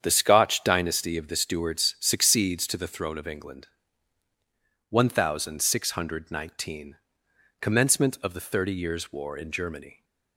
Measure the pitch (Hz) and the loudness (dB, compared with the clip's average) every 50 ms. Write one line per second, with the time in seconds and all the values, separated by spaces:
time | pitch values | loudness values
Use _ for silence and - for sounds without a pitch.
0 | - 107 - - - - 104 107 107 - - - - - 92 90 87 85 82 - | 0 2 2 4 8 8 8 8 8 6 2 -2 2 4 4 4 4 0 -2 -4
1 | - 87 85 82 78 76 82 - - - 92 85 85 82 78 - - - - _ | -4 -4 -4 -4 -6 -4 -4 -4 -2 -2 -2 -2 -2 -4 -2 -2 -2 -4 -4 _
2 | - - - - - - - 120 101 92 87 85 - - - 87 87 82 - - | -2 -2 0 2 4 4 4 4 2 0 -2 -4 -4 -6 -4 -6 -6 -8 -6 -6
3 | 85 78 78 78 73 82 76 73 73 73 67 67 - _ _ _ _ _ _ _ | -6 -6 -6 -6 -8 -10 -10 -10 -12 -16 -18 -18 -20 _ _ _ _ _ _ _
4 | _ _ _ _ _ _ _ _ _ _ _ _ _ _ _ _ _ _ 110 113 | _ _ _ _ _ _ _ _ _ _ _ _ _ _ _ _ _ _ 2 4
5 | 123 123 - 117 92 78 76 76 - 80 78 76 - - - - - - - - | 4 4 2 2 2 2 0 -4 -6 -8 -4 -2 0 0 0 0 -2 -4 -4 -4
6 | 85 78 82 80 80 _ 85 76 78 78 _ - - - 80 76 73 73 73 _ | -4 -4 -6 -8 -8 _ -8 -8 -8 -10 _ -10 -10 -10 -10 -12 -12 -16 -18 _
7 | _ _ _ _ _ _ _ _ _ _ _ _ - 107 110 117 131 139 - - | _ _ _ _ _ _ _ _ _ _ _ _ -4 2 2 4 4 4 4 2
8 | 143 131 - - - 95 90 90 - - - 101 95 98 98 90 87 82 85 85 | 2 0 0 -4 -8 -8 -8 -8 -8 -2 -2 -2 0 -2 -4 -4 -4 -4 -4 -6
9 | - - - 71 71 73 71 69 80 80 78 - 90 85 78 73 71 71 - _ | -6 -8 -10 -10 -8 -8 -8 -8 -8 -8 -6 -6 -6 -6 -8 -12 -16 -20 -20 _
10 | _ _ _ _ _ _ _ | _ _ _ _ _ _ _